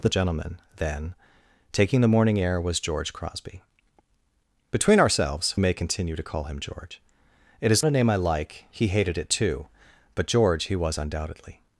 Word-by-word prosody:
The 115 - +3
gentleman, 90 -4 -2 0.2
then, 80 +2 -6 0.6
taking 105 +6 +3
the 115 - +5
morning 110 -2 +4
air 90 0 0
was 85 -1 -2
George - - -4
Crosby. - - -11 1.1
Between 210 0 +5
ourselves 80 - +3
may 95 -2 +3
continue 85 -1 -4
to 80 - -7
call 75 -1 -7
him 75 -1 -10
George. - - -12 0.6
It 115 - +2
is 110 - +5
a 155 - +4
name 125 -5 +3
I 105 - +3
like; 80 -5 -3
he 115 - -1
hated 95 -3 0
it - - -6
too; - - 0 0.5
but - - -3
George 100 -10 +3
he 95 - -3
was 80 -3 -2
undoubtedly. 75 +1 -9
90 Hz, 170 wpm, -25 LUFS, 80-110 Hz, 1.1 s, the